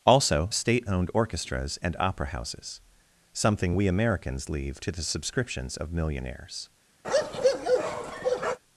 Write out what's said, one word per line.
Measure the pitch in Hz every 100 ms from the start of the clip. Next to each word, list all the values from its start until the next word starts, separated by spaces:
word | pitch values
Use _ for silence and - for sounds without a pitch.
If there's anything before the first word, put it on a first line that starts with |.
Also, | - 131 - 76 90
state | - - 120 -
owned | 92 90
orchestras | 110 113 - - 65 69 -
and | 90 -
opera | 92 - 69
houses, | 62 60 - - - - _ _ _ _
something | - 117 104 92
we | 87 101
Americans | 90 117 90 71 65 -
leave | 76 69 -
to | -
the | 82
subscriptions | 76 82 - - 120 - 65 -
of | 78
millionaires. | 85 80 69 64 64 - - - _ _ _ - 539 - - 523 - - 508 - - - - 494 494 - 508 _